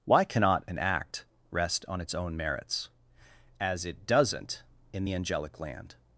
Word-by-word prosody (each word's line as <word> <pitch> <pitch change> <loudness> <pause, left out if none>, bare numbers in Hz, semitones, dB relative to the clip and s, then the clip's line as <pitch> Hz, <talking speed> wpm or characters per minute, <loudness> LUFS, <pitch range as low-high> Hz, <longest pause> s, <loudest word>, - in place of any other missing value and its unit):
Why 190 - +9
cannot 105 - +4
an - - -5
act - - 0 0.3
rest 85 +1 +1
on 95 -2 -4
its 85 - -4
own 90 -2 -3
merits?... 80 -2 -2 0.7
As 90 -2 0
it 85 - -9
doesn't - - +3 0.3
in 95 0 -3
the 95 0 -1
Angelic 85 -5 -3
Land." - - -10
90 Hz, 155 wpm, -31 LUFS, 85-95 Hz, 0.7 s, Why